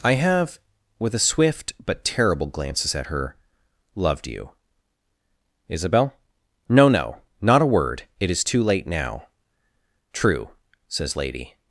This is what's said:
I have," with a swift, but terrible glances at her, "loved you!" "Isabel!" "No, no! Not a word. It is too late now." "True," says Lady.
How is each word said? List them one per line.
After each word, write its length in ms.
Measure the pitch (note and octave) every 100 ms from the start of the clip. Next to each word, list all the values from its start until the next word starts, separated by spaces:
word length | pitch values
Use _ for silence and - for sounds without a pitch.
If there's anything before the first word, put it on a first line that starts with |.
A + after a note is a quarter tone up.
I 100 | B2+
have," 460 | C3 F3 F#3 E3+ - _ _ _ _
with 160 | A2+
a 60 | A2
swift, 540 | - - D#3+ - - -
but 180 | - -
terrible 440 | - - A2 D#2 D2
glances 480 | D2+ C#2+ C#2 -
at 120 | D2+ C2
her, 280 | D2 C2 - _ _ _ _ _
"loved 320 | - F2 C#2+ C2
you!" 240 | G1+ - _ _ _ _ _ _ _ _ _ _ _ -
"Isabel!" 460 | D#2+ F2 A2+ C3+ _ _ _ _ _ -
"No, 220 | B2 C#3
no! 280 | G#2 A#1 - _ _
Not 220 | G#2 C3
a 40 |
word. 380 | D3+ G#2 C2 B1 - _
It 120 | F#2+
is 120 | F2
too 200 | - B2
late 240 | G#2+ G2 -
now." 400 | E2 B1 G#1+ - _ _ _ _ _ _ _ _
"True," 360 | - A2 C#2 G#1+ _ _ _ _
says 280 | - C#2+
Lady. 400 | D2 C2+ B1+ B1 _ _